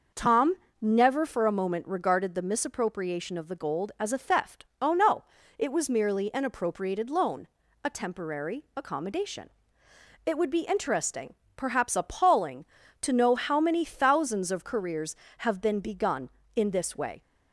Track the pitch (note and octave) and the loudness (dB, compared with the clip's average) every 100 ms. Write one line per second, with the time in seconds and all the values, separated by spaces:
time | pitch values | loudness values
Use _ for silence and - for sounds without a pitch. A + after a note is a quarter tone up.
0 | _ - A#3+ A#3 D4 F#4 _ _ G#3+ A3+ | _ -2 4 6 4 0 _ _ 2 6
1 | B3+ C#4 D#4 B3 A3 G3+ F#3 E3+ - F#3 | 6 4 -2 2 2 2 0 -2 -4 -2
2 | F#3 F#3 F#3+ F3+ F3+ G#3+ D4 - A3+ G#3 | 2 2 2 -4 -2 -2 -4 -2 -2 -2
3 | F#3 F3 - F3 D#3+ F3+ D3+ D#3 G#3 - | -4 -4 -4 -8 -6 -6 -2 -2 -4 -6
4 | G#3+ B3+ - F4+ - - - _ C#4+ F4 | -4 -4 2 0 0 -18 -20 _ 0 4
5 | G4+ - _ _ _ - C#4+ D4+ C#4+ A#3 | 4 2 _ _ _ -6 -2 -2 0 0
6 | G#3 G3 G3+ F3+ F#3 - F3 - F#3+ G3 | 0 0 -2 -4 -4 -4 -6 -4 -4 -4
7 | A#3 D#4+ C#4 C3 - _ _ _ C#4+ - | -2 0 0 -2 -12 _ _ _ -8 -6
8 | F#3 F3+ D#3+ D3 D3+ B3+ _ - - C#3+ | -8 -6 -6 -4 -4 -6 _ -12 -8 -6
9 | F3 D#4+ G4+ - - _ _ _ _ - | -4 -4 -6 -10 -16 _ _ _ _ -20
10 | - - - D4+ E4+ E4 - G4+ - F#3 | -20 -6 -4 0 0 0 0 -2 0 -2
11 | - B2 C3 - _ - C4 A#3+ B3 C#4+ | -2 -8 -12 -18 _ -8 -2 0 0 -2
12 | - - F#4 C4+ D#3+ C3 D#3+ _ - _ | -4 2 4 6 2 -8 -18 _ -20 _
13 | - B3 A#3+ B3 - D4 D#4+ E4 D#4 - | 0 4 4 4 2 2 4 2 -2 2
14 | C4+ D4 D4 G#3 F3 F3+ - A3+ F3+ D#3 | 4 4 2 -2 -2 -4 -2 -4 -2 -4
15 | D#3 - - - C4 F#3+ G#3+ G#3 G#3+ G3 | -6 -10 -20 -6 -4 0 0 -2 -4 -2
16 | G3+ C3+ B2+ _ _ - G#3 F#3 - - | 0 0 -4 _ _ -2 0 0 -4 -6
17 | B2+ D#2 _ _ _ | -8 -8 _ _ _